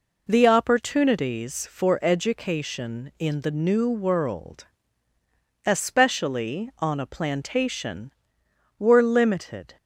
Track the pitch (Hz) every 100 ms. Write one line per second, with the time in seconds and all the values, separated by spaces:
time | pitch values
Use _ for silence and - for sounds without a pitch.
0 | _ _ - 226 240 226 - 240 - 294
1 | 277 214 131 113 117 - - - 185 180
2 | 165 175 220 226 - 160 139 - 120 117
3 | 127 _ 156 147 151 151 165 214 240 226
4 | 190 180 139 90 50 - - _ _ _
5 | _ _ _ _ _ _ - 196 - -
6 | 254 - 151 123 113 151 233 _ 160 143
7 | 135 - 156 139 - 254 254 - 113 90
8 | 120 _ _ _ _ _ _ _ 214 240
9 | 233 233 233 185 - 104 87 _